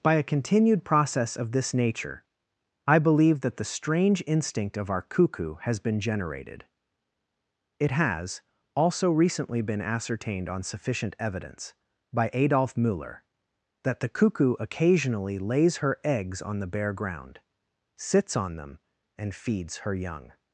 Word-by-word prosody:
By 160 0 +6
a 150 -5 0
continued 205 - +4
process 135 -6 +2
of 120 -2 -5
this 130 0 0
nature, 115 -2 -1 0.6
I 150 +2 +8
believe 155 -2 +5
that 130 -3 -3
the 105 - -5
strange 175 +4 +2
instinct 145 -10 -1
of 105 -1 -5
our 95 -2 -2
cuckoo 90 - 0
has 120 -3 -2
been 110 +1 -1
generated. 95 -11 -5 1.1
It 145 -1 +1
has, 100 - -1 0.3
also 175 +4 +3
recently 155 -7 +2
been 105 -1 -3
ascertained 110 -2 -4
on 95 +1 -6
sufficient 110 +1 -4
evidence, 105 -5 -7 0.4
by 115 -1 0
Adolf 130 -1 +2
Müller, 110 -11 -2 0.7
that 130 -2 -1
the 125 - -2
cuckoo 145 - +3
occasionally 115 - +1
lays 140 - +2
her 135 -2 -1
eggs 95 -10 -2
on 105 0 -6
the 95 - -5
bare 105 +2 -3
ground, 85 -10 -8 0.6
sits 195 -7 +1
on 95 -7 -4
them 70 -3 -14 0.4
and 105 -2 -7
feeds 95 -9 -5
her 100 - -4
young. 90 -5 -8
115 Hz, 145 wpm, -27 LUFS, 100-150 Hz, 1.1 s, I